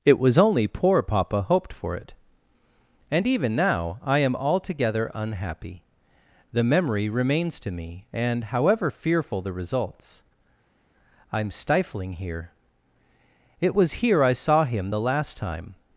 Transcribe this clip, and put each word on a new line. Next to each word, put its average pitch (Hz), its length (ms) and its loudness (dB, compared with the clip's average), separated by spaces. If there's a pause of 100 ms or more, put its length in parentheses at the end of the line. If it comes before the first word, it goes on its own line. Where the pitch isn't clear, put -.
It 143 120 8
was 123 200 4
only 175 300 4
poor 185 340 2
papa 101 420 0
hoped 180 280 0
for 85 240 -8
it. - 180 -14 (960)
And 185 160 0
even 170 280 0
now 110 480 0
I 135 160 2
am 127 160 2
altogether 139 800 -2
unhappy; 98 720 -8 (680)
the 117 120 2
memory 117 460 2
remains 139 520 0
to 101 100 -6
me, 85 400 -10
and 120 340 -2
however 156 440 0
fearful 160 520 -4
the 95 120 -6
results... 92 720 -6 (1080)
I'm 107 200 -2
stifling 110 600 -2
here... 85 380 -8 (1080)
it 170 140 0
was 180 200 4
here 196 300 4
I 127 100 4
saw 156 300 2
him 101 280 -2
the 104 120 -2
last 135 360 -2
time.... 85 380 -8 (220)